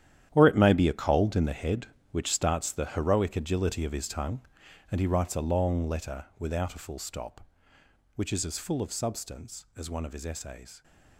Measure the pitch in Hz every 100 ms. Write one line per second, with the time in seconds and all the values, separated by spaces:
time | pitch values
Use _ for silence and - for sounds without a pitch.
0 | _ _ _ 151 151 104 101 90 85 -
1 | - 76 107 101 78 71 80 110 - _
2 | _ 85 - - 82 82 - - 73 -
3 | 78 104 92 90 80 92 92 - 76 73
4 | - - 73 127 - _ - - - 92
5 | 92 90 87 80 80 87 90 87 80 80
6 | - 67 - _ 80 85 90 - - 69
7 | - - 58 - - _ _ _ _ _
8 | _ - 101 95 85 - - 151 95 -
9 | 117 107 - 67 - - - - 82 82
10 | 78 73 82 80 73 64 64 - _ _
11 | _